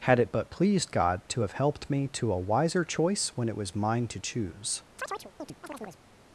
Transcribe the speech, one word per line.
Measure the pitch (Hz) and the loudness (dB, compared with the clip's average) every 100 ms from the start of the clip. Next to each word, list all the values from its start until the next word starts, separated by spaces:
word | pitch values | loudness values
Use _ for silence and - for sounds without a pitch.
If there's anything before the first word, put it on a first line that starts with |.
Had | - 123 | 6 6
it | 110 | 6
but | 117 - | 0 -4
pleased | - 190 196 - | 2 4 4 2
God | 110 87 92 - | 4 4 2 -2
to | - | -2
have | 101 | -2
helped | - 143 - - | 2 0 0 -2
me | 139 139 | -2 -2
to | - 117 | -2 0
a | 90 | 0
wiser | 92 113 165 185 | 2 2 2 0
choice | - - 165 202 - | -2 0 0 0 -4
when | - 117 | -2 -2
it | 107 | -2
was | 98 | -4
mine | 104 107 117 117 | -2 0 0 -2
to | 98 | -6
choose!" | - 127 95 92 107 - - - - 403 - - 302 240 330 277 202 135 - - - | -6 -4 -6 -6 -8 -8 -10 -12 -8 -8 -10 -16 -16 -14 -12 -12 -12 -16 -20 -20 -20